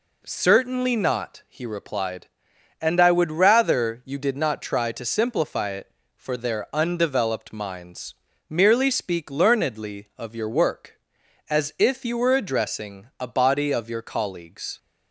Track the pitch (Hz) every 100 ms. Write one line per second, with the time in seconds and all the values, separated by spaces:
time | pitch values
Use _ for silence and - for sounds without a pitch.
0 | _ _ - - 180 214 247 254 254 233
1 | 170 113 87 - _ - 120 101 - 104
2 | 95 92 _ _ _ _ _ _ 160 175
3 | 175 175 170 156 185 226 190 131 117 117
4 | 131 135 139 131 156 139 - 131 117 -
5 | 123 - 240 208 147 117 104 98 - _
6 | _ _ - 123 120 110 - 151 165 175
7 | 165 131 113 110 - 107 101 92 87 87
8 | - - _ _ _ 160 202 240 269 -
9 | - 170 - 139 196 240 147 110 107 101
10 | 101 - 113 113 110 123 156 85 - _
11 | _ _ _ _ _ 156 143 - 220 262
12 | 233 240 247 269 185 127 107 - 107 98
13 | 104 _ 127 127 131 139 147 127 110 117
14 | - 123 101 92 85 101 - - _ _
15 | _